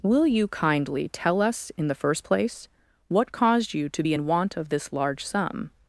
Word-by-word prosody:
Will 250 +11 +5
you 220 -8 +3
kindly 145 -6 0
tell 175 +4 0
us 225 +3 -1
in 155 -3 -1
the 140 - -1
first 145 +2 -1
place 230 - -1 0.4
what 215 +8 +2
caused 235 -2 +3
you 145 -1 -2
to 165 - -3
be 160 -1 +1
in 150 -1 -1
want 175 +4 +1
of 160 -2 -5
this 145 -1 -3
large 140 +1 -2
sum?" 200 0 -3
170 Hz, 205 wpm, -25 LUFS, 150-215 Hz, 0.4 s, Will